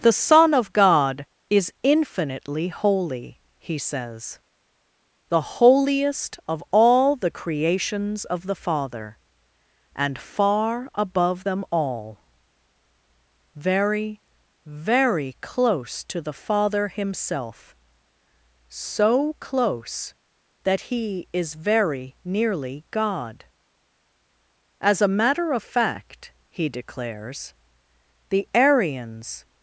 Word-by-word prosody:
The 230 - +7
Son 315 +5 +7
of 220 -8 +1
God 145 -9 +4 0.2
is 200 -4 +3
infinitely 175 - 0
holy, 180 -10 -2 0.2
he 160 - -6
says, 120 -6 -6 0.9
the 165 +3 -1
holiest 275 +3 +4
of 160 -1 -4
all 245 +7 +6
the 190 -10 -1
creations 190 +7 -2
of 180 +1 -5
the 195 - -2
Father 125 - -5 0.8
and 140 -1 -2
far 220 - 0
above 185 -3 0
them 195 0 -3
all. 120 -10 -3 1.4
Very, 205 +6 -1 0.4
very 155 - +1
close 220 - -1
to 175 - -6
the 150 -2 -8
Father 205 +1 0
Himself, 190 - -6 0.9
so 235 - +1
close 235 - -3 0.5
that 190 +5 -1
He 215 -7 -4
is 170 -3 -3
very 155 -8 0
nearly 180 - -2
God. 190 - -3 1.3
As 205 0 +3
a 205 - +6
matter 280 - +2
of 235 -5 -2
fact, 255 - -3 0.2
he 165 -5 -3
declares, 120 -1 -9 0.8
the 195 +1 0
Arians 145 - +2
190 Hz, 95 wpm, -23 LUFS, 145-220 Hz, 1.4 s, The